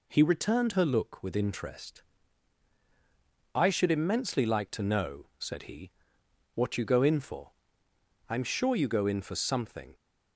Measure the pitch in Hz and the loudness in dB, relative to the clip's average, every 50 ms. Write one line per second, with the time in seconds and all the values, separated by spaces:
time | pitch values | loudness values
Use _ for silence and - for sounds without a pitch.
0 | _ _ - 147 151 151 170 160 - - 226 247 240 233 - 190 180 147 123 113 | _ _ 4 4 6 6 4 0 0 0 0 2 0 0 2 2 2 4 2 0
1 | - _ - - - 95 87 104 101 101 95 - - 69 - - - - _ - | 0 _ -10 -10 -10 -4 -2 0 -2 -2 -2 -4 -8 -10 -10 -12 -16 -18 _ -20
2 | _ _ _ _ _ _ _ _ _ _ _ _ _ _ _ _ _ _ _ _ | _ _ _ _ _ _ _ _ _ _ _ _ _ _ _ _ _ _ _ _
3 | _ _ _ _ _ _ _ _ _ _ _ 123 160 196 185 - - 160 165 151 | _ _ _ _ _ _ _ _ _ _ _ 2 2 2 4 2 2 2 2 2
4 | 156 180 214 247 240 - - - 120 110 113 107 104 _ - - 101 98 107 104 | 2 0 0 -2 -2 -2 0 0 2 2 2 0 -2 _ -4 -2 0 2 2 2
5 | 90 71 69 71 - _ _ _ - - 82 76 - - 71 76 87 - _ _ | 0 -2 -6 -12 -16 _ _ _ -10 -10 -8 -10 -10 -12 -12 -14 -14 -16 _ _
6 | _ _ _ _ _ _ _ _ _ _ _ - 120 - - - 113 101 127 123 | _ _ _ _ _ _ _ _ _ _ _ -2 -2 -2 0 -4 0 2 4 4
7 | 131 151 156 147 135 - 82 69 71 - _ _ _ _ _ _ _ _ _ _ | 4 4 2 0 -2 -6 -10 -10 -12 -16 _ _ _ _ _ _ _ _ _ _
8 | _ _ _ _ _ - 117 123 123 - - - 247 262 254 208 147 107 117 107 | _ _ _ _ _ -6 -4 -4 -4 -4 -4 -2 0 0 2 0 0 2 2 2
9 | 101 101 101 101 95 - 95 - - - 135 123 113 - - 76 65 62 - _ | 2 2 0 -2 -4 -6 -6 -6 -4 -2 -2 -2 -4 -6 -10 -16 -16 -16 -20 _
10 | _ _ _ _ _ _ _ | _ _ _ _ _ _ _